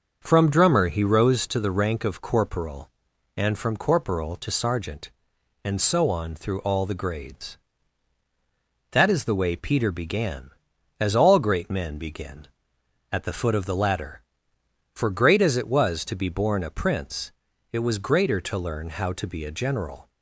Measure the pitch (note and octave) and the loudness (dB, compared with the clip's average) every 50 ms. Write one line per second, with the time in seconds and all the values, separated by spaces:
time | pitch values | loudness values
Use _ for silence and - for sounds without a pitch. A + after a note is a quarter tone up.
0 | _ _ _ _ _ - E3 E3 E3 D#3 C#3 D#3+ F3+ F#3 C#3+ G#2 F2+ E2+ D#2 G#2 | _ _ _ _ _ 4 6 6 6 6 6 6 6 6 6 6 4 2 2 0
1 | G#2 G2 G#2+ A2 A#2 B2+ C3 A#2+ - - - B2 G#2 G2+ F#2 G2 G2+ G#2+ A2+ G#2+ | 2 4 6 6 6 6 4 2 -2 -4 -4 -2 -2 0 0 0 0 0 0 -2
2 | - G#2+ F#2 - - - - A2+ G#2 - - F2+ E2 D#2 C#2+ C#2 D2+ _ _ _ | -2 -4 -4 -6 -6 0 0 0 0 0 -2 -6 -6 -6 -8 -12 -14 _ _ _
3 | _ _ _ _ _ _ _ - G2+ G#2 G#2 - - A#2 A2 - - - D#3+ E3+ | _ _ _ _ _ _ _ -2 -2 -2 -2 -2 -4 -4 -4 -2 0 0 0 2
4 | C#3 - F2+ E2 D#2+ D#2 E2+ - - - - - - A#2+ B2 A#2+ F#2 - D2 D2 | 2 -2 -4 -2 -2 -6 -8 -8 -6 -6 -4 -2 -2 -2 -2 -2 -4 -6 -10 -12
5 | - - _ _ _ _ _ _ _ _ _ _ _ G2+ G2 F#2 - - - F3 | -16 -20 _ _ _ _ _ _ _ _ _ _ _ -4 -2 0 0 2 2 2
6 | E3+ B2 F2+ E2+ E2 E2 D#2+ - - - F#2+ G2 - G2+ G2 F#2+ G2 F#2+ G2+ F2+ | 2 0 0 -2 -4 -8 -10 -8 -6 -6 -6 -4 -2 -2 0 0 0 -2 -4 -4
7 | F#2+ F2+ E2 D2+ C2+ C2 - _ - - - _ _ _ _ _ _ _ _ _ | -4 -6 -6 -6 -10 -14 -16 _ -16 -16 -16 _ _ _ _ _ _ _ _ _
8 | _ _ _ _ _ _ _ _ _ _ _ _ _ _ _ _ _ _ - B2+ | _ _ _ _ _ _ _ _ _ _ _ _ _ _ _ _ _ _ 4 4
9 | E3+ G3+ G3+ D3 - - G#2+ F#2+ F#2 F2 E2+ - - - C#3+ C#3 A#2 G#2 E2+ F2 | 4 4 4 0 0 0 0 0 2 0 0 -4 -2 0 0 2 2 0 -2 -4
10 | E2+ D#2+ F#2 G#2 A#2 G2 C#2+ C#2 C2 C2+ _ _ _ _ _ _ _ _ _ _ | -6 -4 -4 -2 -2 -4 -6 -8 -12 -16 _ _ _ _ _ _ _ _ _ _
11 | G#2+ G#2 G2+ A#2 C#3+ F3+ G3 F3+ A#2 G#2+ G2 F2 E2 _ F#2+ F#2+ F2 D#2+ D2+ D2+ | -2 0 4 6 6 6 6 6 4 2 0 0 0 _ -4 -4 -2 -4 -6 -6
12 | D#2+ D#2+ D#2 - D2 C#2+ C#2+ D2 D2 - _ _ _ _ _ _ _ _ _ _ | -8 -8 -8 -10 -12 -12 -14 -16 -20 -20 _ _ _ _ _ _ _ _ _ _
13 | _ _ - F#2+ - F#2 F2+ - - A#2 G#2+ G#2 F#2+ F#2+ F#2 F#2 G#2 G2+ F#2+ - | _ _ -6 -4 -4 -6 -6 0 0 0 0 0 -2 -2 0 0 2 2 0 -2
14 | D2+ D2 - - _ _ _ _ _ _ _ _ _ _ _ _ _ _ _ - | -4 -10 -14 -20 _ _ _ _ _ _ _ _ _ _ _ _ _ _ _ -4
15 | B2 G#2+ F#2+ G#2+ A#2+ C#3+ F3+ G3+ G3+ D#3+ A#2+ B2+ - A2 B2 C#3+ B2+ F#2 E2+ E2 | -2 -2 0 4 4 4 6 6 4 2 2 0 -2 0 0 2 2 2 0 -4
16 | - - G#2+ F#2 F#2+ F#2 E2 F#2+ G2+ G#2+ G#2 G2 E2+ D#2 _ - - F#3+ D3+ E2+ | -6 -8 -6 -4 -4 -4 -2 -2 0 0 0 -2 -2 -4 _ -4 -2 -2 -2 -2
17 | C#2+ - - - - - _ _ _ _ _ _ _ _ - A#2 A#2 A#2+ A2 G2+ | -6 -8 -10 -12 -12 -12 _ _ _ _ _ _ _ _ -4 -2 0 0 -2 -2
18 | G2 - C#3 F3+ G3+ D#3+ A2 F#2 - - - G2 F2 E2+ D#2 D#2 D#2+ - - - | 0 0 2 2 2 2 0 -2 -2 -4 -6 -4 -4 -4 -6 -6 -8 -8 -6 -4
19 | F#2+ F2+ F2+ - - F2+ F2+ D#2+ D2+ D2 D2+ - A#2+ C3+ C#3 A#2 F2 C#2+ C#2 - | -4 -4 -2 -4 -6 -6 -6 -8 -8 -8 -6 -4 -4 -2 -2 -2 -4 -6 -10 -16
20 | - _ _ _ | -20 _ _ _